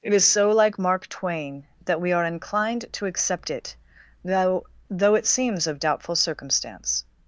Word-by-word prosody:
It 210 - -2
is 200 -2 +7
so 205 0 +6
like 215 -1 +4
Mark 185 0 -1
Twain 145 -6 -7 0.2
that 170 -2 -1
we 180 0 0
are 170 -1 +2
inclined 210 +8 -3
to 205 - -5
accept 185 - -2
it, - - -8 0.5
though 185 0 0 0.2
though 205 +2 +3
it - - -3
seems 225 -10 +2
of 150 -3 -5
doubtful 155 +2 -2
circumstance. 160 - 0
185 Hz, 165 wpm, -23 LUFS, 170-210 Hz, 0.5 s, is